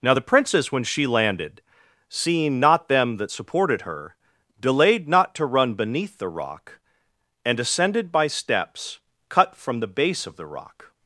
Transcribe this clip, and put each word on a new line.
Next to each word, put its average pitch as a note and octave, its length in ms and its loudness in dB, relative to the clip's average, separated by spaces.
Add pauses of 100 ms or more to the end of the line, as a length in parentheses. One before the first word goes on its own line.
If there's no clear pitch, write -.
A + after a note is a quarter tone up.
Now, B2+ 100 4
the - 100 4
Princess B3 500 2
when B2+ 120 -2
she C#3+ 220 -2
landed, G#2+ 560 0 (460)
seeing D#3 500 -2
not D3+ 300 4
them B2 300 2
that G#2 140 -6
supported D3+ 520 -2
her, D#2 320 -12 (460)
delayed D3+ 480 4
not F3+ 280 2
to D#3 100 -2
run B2+ 280 0
beneath A#2 440 -4
the F#2+ 100 -6
rock, D#2 500 -12 (680)
and A#2+ 140 0
ascended F3+ 540 -2
by D#3 140 2
steps - 760 -6 (280)
cut - 280 2
from A#2+ 240 -6
the A2 60 -2
base D3 400 -4
of D#2 100 -14
the E2 100 -14
rock. - 460 -18 (120)